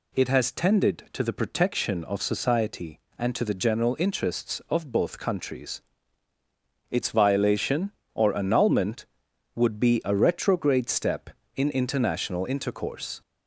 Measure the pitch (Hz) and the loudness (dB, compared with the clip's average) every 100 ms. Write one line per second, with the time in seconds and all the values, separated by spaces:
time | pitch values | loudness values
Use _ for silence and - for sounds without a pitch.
0 | _ - 131 131 123 - 180 214 120 87 | _ 0 2 2 2 0 2 4 4 0
1 | - - 113 - 107 - 190 - - 90 | -12 -4 -4 -2 -4 0 0 0 -4 -4
2 | 82 101 - 113 - 117 110 - 85 78 | -4 -6 -4 -2 0 0 0 -4 -10 -12
3 | _ - 123 123 107 95 117 110 117 123 | _ -4 -4 -2 -4 0 0 2 0 0
4 | 196 - 92 - - - - 165 156 110 | -4 0 -2 -4 -10 -12 -4 -4 0 -2
5 | 85 - - 101 - 71 73 - _ _ | -2 -4 -4 -4 -6 -12 -12 -14 _ _
6 | _ _ _ _ _ _ _ _ _ 123 | _ _ _ _ _ _ _ _ _ -4
7 | - 113 104 101 104 104 - 143 202 _ | 0 4 6 6 4 2 0 -2 -2 _
8 | _ - 107 101 95 117 208 127 95 120 | _ 0 2 2 2 4 4 2 0 -4
9 | - _ _ _ _ - 117 107 120 120 | -16 _ _ _ _ 0 0 2 2 2
10 | - 101 131 - - 180 147 131 123 - | 0 2 2 2 0 2 2 2 0 -2
11 | 101 78 - - _ - 143 135 127 139 | -2 -4 -8 -20 _ -4 -2 0 -2 0
12 | 110 80 - 90 92 135 - - 82 - | 0 -2 -4 -4 -2 -4 -4 -4 -6 -6
13 | - - _ _ | -12 -14 _ _